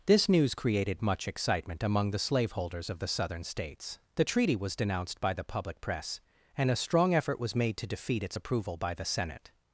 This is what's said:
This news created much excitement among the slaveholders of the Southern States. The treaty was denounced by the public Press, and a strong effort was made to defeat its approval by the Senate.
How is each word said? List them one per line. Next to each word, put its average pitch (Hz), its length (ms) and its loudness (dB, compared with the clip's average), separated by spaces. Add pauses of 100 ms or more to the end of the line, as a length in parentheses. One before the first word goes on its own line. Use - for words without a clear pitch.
This 202 200 6
news 160 280 6
created 101 480 0
much 98 240 0
excitement 90 560 -2
among 104 260 2
the 98 100 -2
slaveholders 92 720 -2
of 92 80 -6
the 92 100 -4
Southern 85 360 -4
States. - 560 -8 (160)
The 160 100 4
treaty 220 300 2
was 98 200 -4
denounced 92 460 -2
by 98 120 2
the 85 100 -4
public 90 360 -6
Press, - 420 -6 (360)
and 135 140 2
a 120 40 4
strong 175 380 2
effort 147 260 0
was 117 160 -4
made 117 220 2
to 110 100 -6
defeat 110 360 -2
its 95 140 -6
approval 104 420 -2
by 87 160 -2
the 90 100 -6
Senate. - 480 -4 (220)